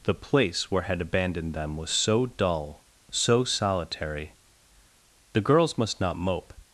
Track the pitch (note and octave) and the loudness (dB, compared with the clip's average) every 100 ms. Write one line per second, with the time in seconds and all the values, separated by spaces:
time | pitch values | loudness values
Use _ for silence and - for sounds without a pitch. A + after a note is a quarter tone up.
0 | - F2+ - C#3+ G2+ - - F#2+ F2+ F2 | -2 -2 2 2 4 -2 -2 -2 0 -4
1 | E2 F#2+ F#2 E2+ E2 D#2 D#2 D2+ D#2+ - | 0 0 0 -2 -6 -6 -6 -6 -4 -2
2 | - A2 B2+ - F#2+ D#2+ D2 D2 _ _ | 2 2 0 0 0 0 -6 -14 _ _
3 | _ - - A#2+ B2+ - G2+ F#2 E2 - | _ -4 2 4 2 0 0 0 -4 -8
4 | D#2+ D2 D2+ - _ _ _ _ _ _ | -6 -6 -10 -16 _ _ _ _ _ _
5 | _ _ _ A2 G#2 D3+ E3 - A2 - | _ _ _ -2 4 4 4 0 -2 0
6 | F#2 E2 F#2 F2 - - - | -2 0 -2 -2 -6 -20 -20